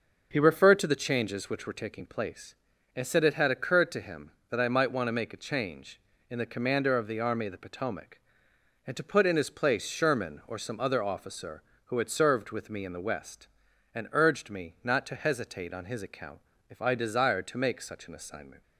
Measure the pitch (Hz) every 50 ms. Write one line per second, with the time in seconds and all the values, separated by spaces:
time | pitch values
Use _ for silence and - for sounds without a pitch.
0 | _ _ _ _ _ _ - 151 143 160 156 - 190 196 196 196 - 170 139 -
1 | - - 139 127 113 95 98 98 - - 110 - - 107 101 - 113 104 - -
2 | 92 _ - - 110 82 - - - - - _ _ _ _ _ _ _ _ 127
3 | 127 - - 170 156 151 - 160 151 139 127 - - - 180 180 170 165 - 117
4 | 98 107 87 73 73 73 _ _ _ _ - 117 123 120 123 131 135 127 127 131
5 | 123 117 113 120 110 - - - - - 147 135 113 90 73 67 - - - _
6 | _ _ _ _ _ _ 123 120 117 113 - 123 120 127 135 139 135 139 131 120
7 | 110 104 110 110 113 120 117 117 110 101 90 - - - - - 135 127 101 78
8 | - _ - _ _ _ _ _ _ _ _ _ _ _ _ _ _ - 127 -
9 | 147 - - 202 196 180 170 156 139 - - - - 147 120 95 - - - -
10 | 165 156 143 117 95 78 73 73 - - 117 104 - - 113 104 123 131 135 123
11 | 101 101 92 85 - 95 - - - 82 78 - _ _ _ _ _ _ 127 120
12 | 110 - - - 160 151 135 113 98 - 110 104 - - 107 101 98 92 87 87
13 | 90 110 101 78 - - - _ - _ _ _ _ _ _ _ _ _ _ 117
14 | 107 - - 143 156 160 143 - - - 104 95 87 82 - _ - 120 123 135
15 | - - 135 - - 156 135 113 110 _ - 98 90 85 87 92 87 92 123 113
16 | 98 - - - - 71 76 - _ _ _ _ _ _ - _ 104 127 127 113
17 | 117 110 104 123 131 131 104 95 95 - - 123 135 127 104 - - - - -
18 | - - 80 73 - - - 76 71 67 65 73 _ _ _